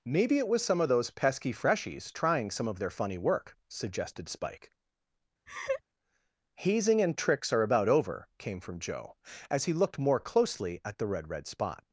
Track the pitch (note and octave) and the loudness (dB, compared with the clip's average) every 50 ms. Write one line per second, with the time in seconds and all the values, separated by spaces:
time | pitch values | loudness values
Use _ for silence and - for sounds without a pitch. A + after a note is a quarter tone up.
0 | _ A#2 C3+ E3+ A3+ A#3+ C#4+ C#4+ B3+ G3 A3+ A3+ - - F#3 F3 E3 C#3 B2+ A#2+ | _ 0 2 2 4 4 4 2 2 2 0 0 2 2 2 2 4 4 4 4
1 | A#2 - _ - - C3+ C3 - - C3+ A2 - - D3 G#3+ - - G2 D2+ - | 4 0 _ 2 2 2 2 2 -4 -4 -4 0 2 2 2 2 -2 -8 -10 -10
2 | - - - - - D#3+ E3+ C#3 A2 G2+ - - A#2+ A2+ G2+ F#2 G2+ F2 - - | -12 -12 -6 -2 0 0 2 0 -2 -4 -4 -4 -4 -4 -2 -2 -4 -4 -2 -4
3 | A2 G2 F#2+ F2 F2+ D3+ F#3 - - - - _ _ _ - - - A2 - - | -4 -4 -4 -2 0 0 0 0 -2 -10 -20 _ _ _ -10 -8 -8 -6 -4 -6
4 | F2 - - - E2+ - - - - - - - - _ _ _ _ _ _ _ | -6 -6 -8 -14 -12 -12 -8 -8 -8 -8 -8 -12 -20 _ _ _ _ _ _ _
5 | _ _ _ _ _ _ _ _ _ - C6+ - - C#5 C5 - _ _ _ _ | _ _ _ _ _ _ _ _ _ -16 -14 -12 -6 -6 -6 -6 _ _ _ _
6 | _ _ _ _ _ _ _ _ _ _ _ - - F3+ G#3 A3+ G3 A3 A3 A3 | _ _ _ _ _ _ _ _ _ _ _ -2 0 2 2 2 4 4 4 4
7 | G3+ E3+ D#3+ - - - D3+ - - - B2+ A2+ A2 G#2+ A#2+ A2+ G2+ G#2 C3 D3+ | 4 2 0 0 0 0 0 0 0 0 2 2 4 4 4 4 6 6 4 4
8 | - F2+ C#2+ - - _ _ _ - A2+ G2 F2+ - - F2+ E2 - - - B1 | 4 0 -8 -10 -10 _ _ _ -8 -8 -8 -6 -8 -10 -10 -8 -8 -8 -8 -8
9 | A1 - - _ _ - - - - - C#3+ C#3 - - D#3+ E3 - - - - | -10 -14 -20 _ _ -20 -18 -18 -4 -2 -2 0 0 0 2 2 2 0 2 0
10 | C#3 C#3 C#3 A#2 - - - A#3 A#3+ A3 - - G2+ F2+ F2 - - G#2 G#2 - | 2 2 2 2 0 2 2 2 2 2 -2 -4 -4 -4 -4 -6 -8 -10 -6 -4
11 | A#2 G#2 G2 E2+ D#2+ D#2+ E2 D2+ D2 - - - G#2+ F2+ - - _ _ | -4 -2 -2 -4 -4 -6 -8 -8 -8 -12 -6 -4 -4 -4 -4 -8 _ _